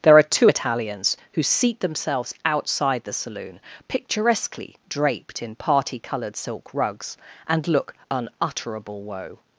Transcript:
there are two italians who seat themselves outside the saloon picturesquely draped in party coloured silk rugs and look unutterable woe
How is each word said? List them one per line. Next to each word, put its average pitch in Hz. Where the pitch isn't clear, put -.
there 156
are 151
two -
italians 113
who 160
seat -
themselves 151
outside 143
the 104
saloon 98
picturesquely -
draped 143
in 113
party 139
coloured 117
silk -
rugs 113
and 160
look 156
unutterable 110
woe 95